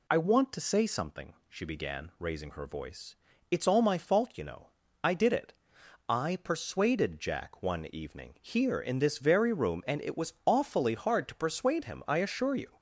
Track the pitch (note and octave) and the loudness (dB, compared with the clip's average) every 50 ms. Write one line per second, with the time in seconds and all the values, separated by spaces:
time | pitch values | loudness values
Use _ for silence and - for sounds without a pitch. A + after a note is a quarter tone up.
0 | _ _ D3+ E3 D#3+ F#3 A3 C4 C4+ C4 - E3+ - - - G#3 A3+ G#3 - - | _ _ 0 0 4 4 4 4 4 2 -4 -8 -4 0 0 0 0 0 -2 -4
1 | F2 D2 - - C#2 D2+ - _ _ _ - - F#2 D#2+ D#2+ - D2 C#2 C#2+ C2+ | -4 -4 -8 -12 -14 -14 -18 _ _ _ -12 -10 -8 -8 -6 -6 -6 -6 -6 -8
2 | D#2 F2 _ _ F2 E2+ D#2+ D2+ D2+ D2 - D2+ C#2+ C#2+ D#2 C#2+ C2 B1+ - - | -8 -12 _ _ -4 -4 -4 -4 -8 -10 -10 -10 -10 -8 -8 -8 -8 -8 -12 -14
3 | - - - _ _ _ _ _ _ _ F3+ E3+ - F#3 F#3+ A#3 A#3 G#3+ F#3 E3+ | -16 -18 -18 _ _ _ _ _ _ _ -2 0 2 4 4 6 4 4 2 0
4 | - - F#3+ G#3 B3 - - - D2+ C#2+ - - - _ _ _ _ _ _ _ | 0 2 2 2 2 0 -8 -10 -10 -10 -12 -14 -18 _ _ _ _ _ _ _
5 | - E3 F#3 E3 G#3+ A#3+ G3+ - - - - _ _ _ _ - - - - _ | 0 0 2 4 4 2 2 0 -4 -8 -20 _ _ _ _ -20 -20 -20 -20 _
6 | _ - A#2 A#2+ C3+ E3 F#3 F3+ _ - E3+ - - - - F#3 G3+ A#3 C4 G3+ | _ 0 0 0 2 -2 -4 -4 _ -4 -4 -4 -4 -4 0 2 2 2 4 2
7 | D3+ G2 D#2+ D2+ - F2 D#2 C2+ C2 - - - - F2+ F2 E2 D#2 D2 D2+ D#2+ | 2 0 0 -6 -4 -4 -4 -4 -6 -10 -14 -4 -2 -2 -2 -2 -4 -8 -8 -8
8 | D#2 D#2 - C#2 B1+ A#1+ - _ _ - - A3+ C4+ B3+ - - - - B2+ C3 | -10 -8 -10 -14 -16 -16 -18 _ _ -2 0 2 2 2 2 0 0 -2 2 2
9 | C#3+ D3 - - C3 D3+ E3+ G3+ A3+ A#3+ A3+ E3 A#2+ F2+ E2 F2+ - - C#3+ D3+ | 2 2 2 2 4 4 6 6 4 2 2 2 2 2 2 0 -2 -4 -4 -2
10 | - - - - E3 - - _ _ - G#3+ C4 C#4+ - - F#3 C3+ A2+ A2+ - | -4 -4 -4 -4 -4 -6 -6 _ _ 2 4 4 2 0 0 0 2 2 0 0
11 | - G#3+ A#3+ G3 D3 - - _ D#3 D#3+ - - - B3+ D#4 E4+ - A2+ D#2+ C2 | 0 0 0 0 -2 -6 -6 _ -4 -4 -4 0 0 0 0 0 -4 -6 -10 -8
12 | - - C#3+ E3 G3 G3 - - B3 C4+ C#4 A#3 - - _ _ | -4 -2 0 0 0 -2 -2 -2 -2 -2 0 -2 -6 -8 _ _